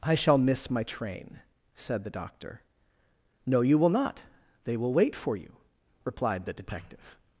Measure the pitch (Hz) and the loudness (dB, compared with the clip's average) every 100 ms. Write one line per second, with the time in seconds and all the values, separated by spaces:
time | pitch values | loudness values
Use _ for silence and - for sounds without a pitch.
0 | 160 156 - 143 131 131 - 120 113 - | 2 2 6 6 6 2 -2 -4 -4 -8
1 | 110 87 - - _ _ _ - - 113 | -8 -8 -12 -20 _ _ _ -18 -6 -4
2 | 101 95 82 _ - - _ _ _ _ | -4 -10 -12 _ -16 -16 _ _ _ _
3 | _ _ _ _ - 127 127 151 170 214 | _ _ _ _ 0 2 6 6 6 2
4 | 277 - - _ _ _ - 117 123 127 | -2 -6 -20 _ _ _ -6 -4 0 2
5 | - - 139 104 - - _ _ _ _ | 2 0 -6 -6 -8 -20 _ _ _ _
6 | - - 120 92 92 - 101 80 - - | -10 -4 -2 -2 -6 -10 -10 -12 -12 -20
7 | - - _ _ | -20 -20 _ _